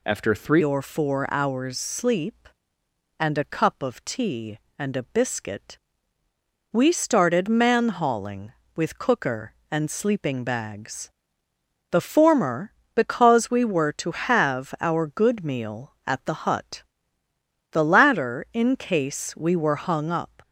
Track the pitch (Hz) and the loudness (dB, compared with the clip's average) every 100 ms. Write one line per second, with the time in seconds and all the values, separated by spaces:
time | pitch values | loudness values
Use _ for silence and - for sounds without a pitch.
0 | - 104 113 104 - 156 151 139 - - | -4 -2 0 -2 2 2 2 -2 -6 -4
1 | 143 139 135 143 143 131 131 127 - - | -2 -2 -2 -2 -2 -4 -8 -8 -8 -2
2 | 247 214 160 _ _ _ _ _ _ _ | 0 0 -4 _ _ _ _ _ _ _
3 | _ _ 156 151 139 - 208 _ 135 - | _ _ -2 0 -4 0 0 _ -8 -8
4 | - - 226 120 110 104 _ - 139 131 | -10 -4 -4 -4 -8 -14 _ -8 -6 -6
5 | 123 220 247 - - 98 - - _ _ | -2 -2 -2 -4 -10 -12 -14 -20 _ _
6 | _ _ _ _ _ _ _ 220 285 349 | _ _ _ _ _ _ _ 2 2 2
7 | - 214 175 175 196 226 240 240 233 175 | 2 4 4 2 2 2 4 2 0 -2
8 | 151 110 101 98 104 _ _ - 156 - | -2 -2 -6 -10 -14 _ _ -6 -6 -2
9 | - 240 143 110 110 _ _ 151 151 - | -2 0 0 -6 -8 _ _ -4 -4 -4
10 | 208 208 151 131 123 120 107 104 113 - | -2 -2 -2 -4 -4 -4 -6 -12 -14 -16
11 | - _ _ _ _ _ _ _ _ 180 | -16 _ _ _ _ _ _ _ _ -2
12 | - - 311 302 143 120 202 _ _ - | 2 6 6 6 0 -4 -10 _ _ -2
13 | 226 - 240 233 226 247 240 175 151 - | -2 6 6 6 4 0 0 2 0 -2
14 | 175 - - 233 147 131 135 - 165 160 | -8 -6 0 2 2 0 -8 -6 -2 0
15 | 156 - 226 233 156 127 110 107 135 _ | -2 2 2 2 -4 -4 -6 -10 -14 _
16 | - 135 - 156 - 143 - - _ _ | -6 -4 -4 -4 -2 -2 -4 -18 _ _
17 | _ _ _ _ _ _ _ 160 151 196 | _ _ _ _ _ _ _ -2 4 6
18 | 285 208 127 127 - - 233 262 - 170 | 6 4 -4 -6 -8 -2 0 -2 -2 -2
19 | 135 - - - 160 180 151 147 - 160 | -2 -8 -12 -4 -2 0 0 -2 -2 -2
20 | 156 170 - _ _ | -2 -4 -6 _ _